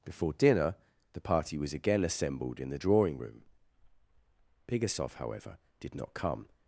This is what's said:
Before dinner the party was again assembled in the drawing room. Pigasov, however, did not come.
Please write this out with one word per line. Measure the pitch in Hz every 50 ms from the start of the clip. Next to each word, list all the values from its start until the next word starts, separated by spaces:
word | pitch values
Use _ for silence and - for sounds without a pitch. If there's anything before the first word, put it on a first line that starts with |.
| _
Before | - 85 - 90 80 76
dinner | - 139 143 127 85 76 80 - - _ _ _ _ _ _ _
the | 85
party | _ - 87 80 76 - 78
was | 73 73 71 73
again | 76 - 104 104 104 92
assembled | 80 - - 90 71 69 64 64 64 62 64
in | 65 65
the | 69 69
drawing | 82 92 104 107 104 85 73
room. | 64 58 53 55 55 - - _ _ _ _ _ _ - - - - _ _ _ - _ _ _ _ _ _ _ _ _
Pigasov, | - 123 117 113 98 - - 71 60 -
however, | - 62 57 - - - - 90 - _ _ _ _
did | - - -
not | 71 - -
come. | _ - - 85 65 55 53 - _ _ _